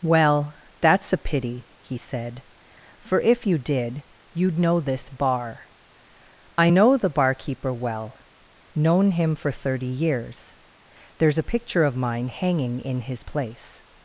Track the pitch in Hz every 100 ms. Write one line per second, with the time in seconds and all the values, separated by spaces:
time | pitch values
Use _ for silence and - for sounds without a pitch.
0 | 160 165 151 147 147 - - - 160 165
1 | - - - 139 120 123 - _ - 123
2 | - 123 120 123 - - _ - - -
3 | - 190 - 240 202 160 127 135 120 131
4 | - _ _ 165 185 160 170 170 139 131
5 | - 131 135 123 120 117 - _ _ _
6 | _ - - _ - - 170 175 226 269
7 | 185 147 131 135 - 127 135 123 120 110
8 | 110 - - _ _ _ _ 156 156 180
9 | 196 175 165 156 147 - 139 131 127 127
10 | 160 127 123 - - - _ _ _ -
11 | - _ 160 147 - 240 - 180 147 127
12 | 123 117 123 - 180 175 127 120 - 127
13 | 117 127 - 151 117 117 - - - -